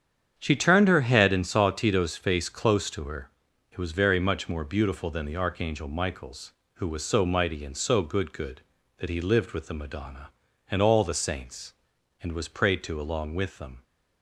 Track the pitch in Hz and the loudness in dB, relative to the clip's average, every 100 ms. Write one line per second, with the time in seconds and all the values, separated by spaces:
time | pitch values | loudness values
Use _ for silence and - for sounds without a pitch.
0 | _ _ _ _ - 139 - 190 202 175 | _ _ _ _ -2 2 6 6 8 6
1 | 120 123 98 95 90 110 101 92 110 95 | 6 6 6 4 2 4 4 4 2 2
2 | 85 - 101 90 - - 117 104 - - | 0 -2 0 0 -2 0 2 2 0 -8
3 | 73 73 - _ _ _ _ - 87 82 | -10 -10 -14 _ _ _ _ -8 -6 2
4 | 101 92 95 92 - 82 76 101 104 90 | 4 4 2 -2 -4 -6 -2 0 0 -2
5 | 90 78 73 85 90 - 82 78 76 78 | -6 -6 -6 -4 -4 -4 -6 -6 -8 -4
6 | 92 85 65 69 - _ _ _ 90 78 | -4 -4 -16 -16 -20 _ _ _ -6 -6
7 | - 117 90 90 87 78 71 67 - 117 | 0 0 2 2 0 -4 -10 -8 0 0
8 | 78 101 90 - 71 67 _ _ _ _ | 0 -4 -4 -8 -10 -10 _ _ _ _
9 | 85 85 90 113 90 80 - 78 73 76 | -6 -4 2 0 0 -10 -8 -10 -8 -10
10 | 69 69 71 _ _ _ _ 95 104 110 | -12 -16 -18 _ _ _ _ 2 6 4
11 | 92 80 - 71 64 - - _ _ _ | 2 -2 -4 -6 -10 -16 -18 _ _ _
12 | _ _ 87 82 80 - 107 92 - 78 | _ _ -8 -6 -8 0 0 0 -4 -8
13 | 73 80 78 85 95 - 71 64 _ _ | -4 -4 -4 -4 -6 -8 -16 -16 _ _
14 | _ _ | _ _